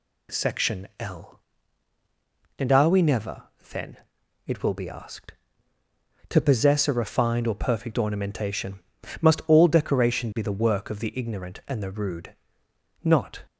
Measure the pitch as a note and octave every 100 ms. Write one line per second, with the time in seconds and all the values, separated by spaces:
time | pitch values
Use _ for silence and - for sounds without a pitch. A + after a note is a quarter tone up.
0 | _ _ - - C#3 - - G2 G2 -
1 | G2+ F2 - - _ _ _ _ _ _
2 | _ _ _ _ _ - C3 C3+ D#3 F#3
3 | D#3+ B2 G#2 A#2 - _ - G2 G2+ -
4 | _ _ _ _ - - G#2+ F#2+ F#2 -
5 | - - - _ _ _ _ _ _ _
6 | _ _ - D#3 - B2 C#3+ D3 - A#2+
7 | A2 - A#2 A#2 A#2 G#2+ - A2+ A#2+ A2+
8 | G#2+ G#2 G2+ G2+ G2+ F#2+ G2 G2 _ _
9 | - - D#3+ D#3+ - D#3 E3+ D#3+ - C3
10 | A#2+ - A#2 A2 G#2+ G2+ A2+ G2+ - G#2
11 | A2+ C3 A#2 G2+ F2+ F#2+ - A#2+ G2 G#2
12 | G2+ E2+ - - _ _ _ _ _ _
13 | D#3+ D#3 - - -